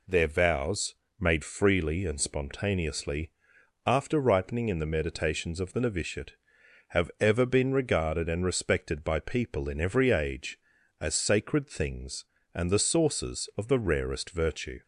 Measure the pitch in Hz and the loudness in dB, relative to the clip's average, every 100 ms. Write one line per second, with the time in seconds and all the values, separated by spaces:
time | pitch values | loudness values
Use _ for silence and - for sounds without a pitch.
0 | - 92 80 87 87 73 73 107 - - | 2 2 4 4 4 4 -2 -4 -6 -10
1 | _ _ 87 82 - - 101 95 78 82 | _ _ 2 2 0 2 4 4 0 -2
2 | 92 71 - 76 71 - 101 92 80 - | -4 -4 -4 -4 -8 -4 -2 0 -2 -4
3 | - 73 80 _ _ _ _ _ - 127 | -6 -6 -6 _ _ _ _ _ 0 0
4 | - 156 127 95 92 120 117 85 78 80 | 0 0 4 2 2 -4 -2 -2 0 0
5 | 78 - 80 78 87 82 92 120 123 90 | -2 -2 -2 -2 -6 -6 -4 -2 -2 -4
6 | 76 - 69 _ _ _ _ - _ 87 | -6 -8 -12 _ _ _ _ -20 _ 0
7 | 85 - 107 110 123 131 131 135 123 87 | 0 2 4 4 4 4 4 0 2 2
8 | 80 82 80 82 90 - - 92 - 73 | 2 0 0 0 0 -2 0 0 0 -4
9 | 80 78 - 123 117 - 71 71 90 123 | 0 -2 -2 -4 -2 -4 -4 -2 0 2
10 | 127 92 71 65 - - _ _ _ _ | 2 2 0 -6 -12 -16 _ _ _ _
11 | 80 - - 107 - 151 139 - 71 64 | -4 -2 2 2 2 -2 -2 -4 -4 -4
12 | 65 - - _ _ - 87 101 - 165 | -10 -14 -16 _ _ -4 0 2 2 2
13 | 156 - 62 62 - - 110 131 98 71 | 2 0 -6 -8 -8 -8 0 0 2 0
14 | 65 67 - 85 80 - - 62 | 0 -6 -6 -2 -2 -2 -12 -12